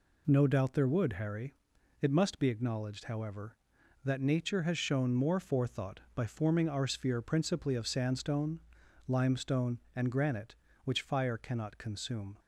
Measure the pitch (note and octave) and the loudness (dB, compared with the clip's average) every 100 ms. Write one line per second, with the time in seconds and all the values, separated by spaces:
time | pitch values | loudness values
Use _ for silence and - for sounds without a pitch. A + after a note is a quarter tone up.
0 | _ _ - C#3 C#3+ C3+ C3+ - C3 E3+ | _ _ 4 6 6 4 2 2 2 2
1 | D#3 F#2+ G#2 G#2 C3 _ _ _ _ _ | 0 -2 -6 -6 -10 _ _ _ _ _
2 | C#3+ D3 G3 - C3+ A2 B2 A2 G#2+ G#2 | 2 4 2 2 0 2 -2 -2 -6 -8
3 | - A2 A2 G2+ A2 _ _ _ _ _ | -6 -6 -6 -8 -12 _ _ _ _ _
4 | C3+ C3+ C3+ D#3+ - G3 E3 E3 - C3+ | -4 0 2 0 0 -2 0 -2 0 2
5 | B2+ B2 C#3+ F#3 - C3 A#2+ - F#2+ - | 2 2 2 0 0 0 0 -4 -8 -10
6 | - - A2+ - D#3 E3 D#3+ C#3+ C3+ - | -10 -4 -4 0 2 4 2 0 -2 -2
7 | C3 A#2+ A2+ D#3+ - E3 D3 B2 A2 C3+ | -2 -2 0 0 0 -2 0 -2 -2 -2
8 | B2+ B2+ - D3 D3+ E3 - - - - | 0 -2 -2 -2 -2 -6 -12 -20 -20 -16
9 | - B2+ C3 B2+ - C3 B2 A#2+ - B2+ | -2 2 2 2 0 0 0 -4 -6 -2
10 | B2 C3 D3 A2+ - - _ _ - B2+ | 0 2 0 -2 -6 -18 _ _ -4 -4
11 | - C#3 B2+ A2+ - A#2 G#2+ - A2+ G2+ | 0 0 0 -4 -4 -4 -4 -8 -8 -6
12 | - A#2 G2 G2+ | -6 -6 -8 -12